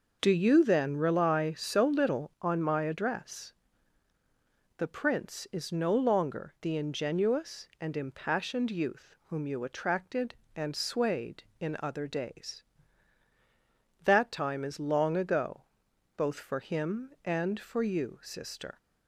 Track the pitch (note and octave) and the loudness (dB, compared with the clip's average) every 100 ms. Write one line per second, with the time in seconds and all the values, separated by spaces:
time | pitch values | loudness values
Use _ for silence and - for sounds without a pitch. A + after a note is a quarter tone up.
0 | _ _ G3 F3+ G#3 D4+ C#4 E3 C#3 C#3+ | _ _ 4 6 6 6 8 4 4 0
1 | D#3+ E3+ E3 D#3 D#3 D#3 - G3 C4+ D4 | 2 4 4 4 0 -4 0 2 4 4
2 | C#4 B2+ D3 _ F3 E3+ D#3 D3+ D#3 D#3+ | 2 0 -4 _ -2 0 2 0 0 -2
3 | A3 A#3+ - - - _ _ _ _ _ | -4 -4 -10 -16 -16 _ _ _ _ _
4 | _ _ _ _ _ _ _ - E3 - | _ _ _ _ _ _ _ -8 -8 -2
5 | D4 G#3 - - - E3+ - E3 E3 A3+ | 0 0 -4 -14 -8 -8 -4 -2 2 4
6 | B3 G3+ D#3 - - _ E3+ D#3 D3 C#3+ | 4 4 2 -4 -12 _ -4 -2 -2 -2
7 | D3 F3 G#3 C4 D#4+ - - _ D#3+ D3+ | -2 2 2 2 -2 -16 -18 _ -6 -4
8 | C3+ - - E3 - B3+ A#3+ F#3 C#3+ - | -6 -6 -2 -2 0 -2 -2 0 -2 -4
9 | - _ _ D#3+ C#3+ C3+ B2 - F3+ F#3 | -20 _ _ -6 -4 -4 -4 -4 -2 -2
10 | F#3 B3 B3 - _ - D3+ D3+ - A#3 | -2 -4 -4 -8 _ -6 -6 -4 -4 0
11 | A#3 D#3 A#2 - _ _ D#3+ D#3 D3 C#3+ | 0 0 -4 -12 _ _ -6 -4 -6 -4
12 | C#3+ C#3+ B2 - - - _ _ _ _ | -4 -4 -6 -10 -14 -14 _ _ _ _
13 | _ _ _ _ _ _ _ _ _ _ | _ _ _ _ _ _ _ _ _ _
14 | - G3+ G#3+ - C#3 C#3 C#3 C#3+ D3 D3+ | 4 4 4 -2 -2 -2 -4 -4 0 4
15 | D#3 E3+ F#3 E3 B2+ - _ _ _ _ | 4 2 2 0 0 -8 _ _ _ _
16 | _ - D3 D3 - C3+ - D#3+ D#3 A3 | _ -2 -2 -2 -8 -8 -4 -4 -2 -4
17 | C4 C#4+ - E3 F3 G#3+ - A#3 A3+ F3+ | -8 -10 -4 -2 -2 -4 -4 -2 0 0
18 | B2+ - - - - - - - _ _ | -2 -8 -14 -12 -12 -12 -12 -14 _ _